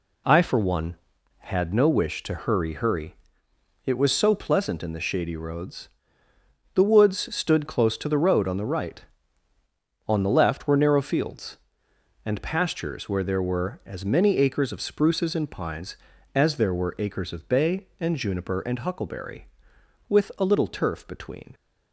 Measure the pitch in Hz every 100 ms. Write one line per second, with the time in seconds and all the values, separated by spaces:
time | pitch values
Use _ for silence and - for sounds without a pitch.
0 | _ _ 143 156 175 123 95 87 82 82
1 | _ _ _ _ - 92 87 104 151 123
2 | 82 - - 87 - 101 82 80 117 87
3 | 78 - _ _ _ _ _ _ - 120
4 | 139 - 208 214 - 160 190 82 82 82
5 | - 92 85 80 80 82 92 - - _
6 | _ _ _ _ _ _ _ - 202 220
7 | 208 196 - - - 156 147 - 113 -
8 | 147 147 175 139 92 92 110 156 90 -
9 | - _ _ _ _ _ _ _ _ _
10 | - 107 95 139 113 - - 143 147 147
11 | 139 156 - - - - _ _ _ _
12 | _ _ 110 107 - 160 175 - 76 65
13 | - 98 92 95 90 90 92 - - 95
14 | 98 139 208 185 139 - 135 90 - -
15 | 156 160 165 160 147 - 82 78 90 -
16 | - - _ 135 156 139 101 90 90 -
17 | 104 - 87 92 - 127 160 185 - _
18 | 170 156 104 90 87 92 - 123 143 180
19 | 95 - - - - _ _ _ _ _
20 | _ 202 - - 190 170 101 - 139 82
21 | - - - - - - _ _ _